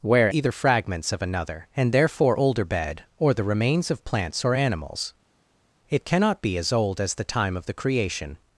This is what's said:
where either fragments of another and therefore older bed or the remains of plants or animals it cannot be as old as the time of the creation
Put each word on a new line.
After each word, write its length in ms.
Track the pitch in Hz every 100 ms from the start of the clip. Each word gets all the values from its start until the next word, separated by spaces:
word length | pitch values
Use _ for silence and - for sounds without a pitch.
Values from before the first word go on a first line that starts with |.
where 280 | 107 123 107
either 200 | 151 131
fragments 600 | - 139 117 101 87 -
of 100 | 95
another 440 | 92 90 82 80 -
and 160 | - 127
therefore 460 | 127 156 - 139 113
older 280 | 135 120
bed 380 | 90 92 78 78 - _
or 140 | 147
the 100 | 123
remains 480 | 101 104 120 165 170
of 140 | 151
plants 400 | - 113 85 -
or 100 | 127
animals 580 | 127 135 85 71 - - _ _ _ _ _ _ _ _
it 160 | 147
cannot 360 | - 175 214 196
be 160 | 110 90
as 160 | 85
old 260 | 120 101 95
as 160 | 98
the 100 | -
time 320 | 107 123 101 90
of 80 |
the 80 | 85
creation 680 | - 135 131 95 - 73 78 _